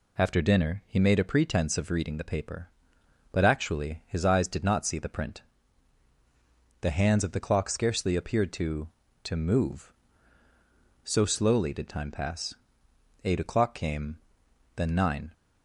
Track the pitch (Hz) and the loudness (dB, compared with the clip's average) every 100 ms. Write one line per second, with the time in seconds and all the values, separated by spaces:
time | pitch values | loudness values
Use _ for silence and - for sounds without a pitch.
0 | _ - 95 90 80 101 78 98 _ 95 | _ 0 2 2 4 4 4 -2 _ 2
1 | 95 101 92 143 160 95 78 - 73 85 | 4 4 4 2 2 2 0 -2 -2 -2
2 | 78 78 - 80 - 82 85 _ _ _ | -2 -6 -4 -6 -6 -12 -14 _ _ _
3 | _ _ _ 92 95 135 - 76 73 78 | _ _ _ 4 4 4 -2 -4 -4 -8
4 | _ 90 92 92 87 80 95 101 - 80 | _ 0 2 4 2 -2 0 0 -2 -6
5 | 76 - 76 - _ _ _ _ _ _ | -6 -8 -8 -10 _ _ _ _ _ _
6 | _ _ _ _ _ _ _ _ 90 80 | _ _ _ _ _ _ _ _ -2 2
7 | 104 104 98 95 - 101 - - 113 107 | 4 4 0 -4 0 0 0 -2 -2 0
8 | 95 87 - 113 95 - 82 78 76 _ | 0 -2 0 -2 -2 -2 -4 -4 -8 _
9 | _ _ - 85 80 127 80 - - _ | _ _ -6 -4 2 2 0 -4 -18 _
10 | _ _ _ _ _ _ _ _ _ _ | _ _ _ _ _ _ _ _ _ _
11 | - - 104 - 107 120 78 71 76 78 | -2 0 0 2 2 2 0 -6 -8 -8
12 | 73 - 71 87 - - _ _ _ _ | -8 -6 -8 -6 -12 -12 _ _ _ _
13 | _ _ 95 87 82 113 120 - 80 76 | _ _ -2 -2 0 0 0 -2 -6 -4
14 | 73 80 _ _ _ _ _ - 85 85 | -8 -10 _ _ _ _ _ -4 -2 2
15 | 92 71 76 _ _ _ | 0 -2 -10 _ _ _